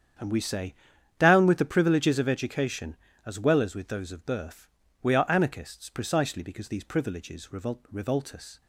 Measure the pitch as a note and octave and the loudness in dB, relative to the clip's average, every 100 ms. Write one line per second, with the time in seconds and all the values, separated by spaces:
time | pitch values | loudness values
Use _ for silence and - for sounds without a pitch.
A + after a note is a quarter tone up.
0 | _ - G2+ A2 - G2+ F#2 - _ _ | _ -10 -2 -2 -2 -6 -6 -12 _ _
1 | _ _ E3 F#3+ F#3 F3 D3+ F3+ E3 D#3+ | _ _ 6 8 6 4 2 4 4 4
2 | D#3 C3+ C3 B2+ A#2+ - C3 - D#2+ D#2 | 4 2 0 0 -2 -2 -4 -4 -10 -12
3 | _ _ - G2+ A#2+ D#3 G#2 G2+ F#2 G#2 | _ _ -14 -2 2 2 0 -6 -8 -8
4 | F2+ F2 - A#2+ E2 - _ _ _ _ | -8 -10 -6 -6 -8 -16 _ _ _ _
5 | B2+ C3 - F3+ D3+ - E2 - - - | 2 2 4 2 2 -2 -14 -16 -12 -8
6 | - E3 C#3 - F2 - G#2+ G2+ - E3 | 0 0 0 -6 -10 -12 -8 -8 -4 -4
7 | B2+ F2 - D#2+ - F#2+ A2+ A#2+ _ G2+ | -4 -8 -10 -14 -12 -8 -6 -8 _ -8
8 | G#2 C#3 C3+ F2+ - - | -2 -2 -4 -16 -18 -20